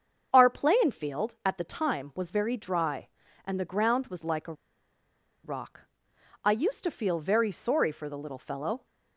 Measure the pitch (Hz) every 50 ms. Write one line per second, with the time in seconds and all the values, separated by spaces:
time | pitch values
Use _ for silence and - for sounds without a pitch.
0 | _ _ _ _ _ _ - 262 247 247 247 - - 294 381 508 453 294 - -
1 | 156 147 135 143 196 240 - _ _ 196 185 - 170 - - - 311 294 190 143
2 | 135 143 - 185 180 - - 208 208 226 247 214 - - 185 170 165 156 143 123
3 | - _ _ _ _ _ _ - _ 196 190 185 185 - 180 202 214 226 240 269
4 | 262 - 180 170 156 165 160 160 - - 160 - _ _ _ _ _ _ _ _
5 | _ _ _ _ _ _ _ _ - 151 143 131 123 - _ - - _ _ _
6 | _ _ _ _ _ - - _ - 208 220 214 277 392 - - - 349 - -
7 | 220 190 170 165 151 175 202 226 226 214 180 - - 233 277 320 240 160 147 -
8 | 151 147 143 143 143 147 139 131 - - 139 139 143 165 226 262 _ _ _ _
9 | _ _ _